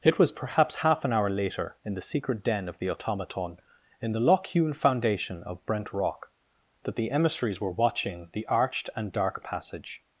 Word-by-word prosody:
It 160 0 +6
was 175 -6 +7
perhaps 155 +4 +2
half 160 -1 +3
an 120 - +1
hour 105 -2 +3
later 100 -1 -2
in 105 - -3
the 95 - -6
secret 130 -3 -1
den 105 -5 0
of 90 - -9
the - - -2
Automaton 90 -2 -4 0.4
in 115 -1 -2
the 110 - -1
lock 185 +10 +5
hewn 165 -4 +2
foundation 115 - +1
of 90 +1 -10
Brent 105 -1 -3
Rock 100 - -3 0.5
that - - -5
the 115 0 -1
emissaries 135 - +1
were 95 -2 -1
watching 90 -4 0
the 110 +1 -5
arched - - +1
and 105 -3 -4
dark - - -1
passage. - - -5
110 Hz, 190 wpm, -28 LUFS, 100-145 Hz, 0.5 s, was